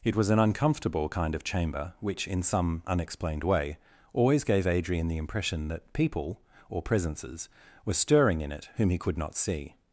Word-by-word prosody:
It 115 -3 +1
was 110 -1 +3
an 110 - +6
uncomfortable 110 - +2
kind 80 -3 -2
of 75 - -6
chamber 80 -3 -3
which, 100 -2 -3
in 90 -1 -2
some 85 -2 0
unexplained 85 -3 -3
way, 80 -4 +1 0.3
always 135 +4 +4
gave 100 -3 +3
Adrian 85 -2 0
the 80 - -2
impression 80 -1 -3
that 80 +1 -8
people, 150 - -2 0.3
or - - -4
presences, 85 -5 -3 0.4
were - - -1
stirring 140 - +6
in 75 -1 -6
it 75 - -12
whom 105 -5 +3
he 90 - +1
could - - -3
not - - -5
see. 70 -2 -2
90 Hz, 180 wpm, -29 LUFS, 80-105 Hz, 0.4 s, an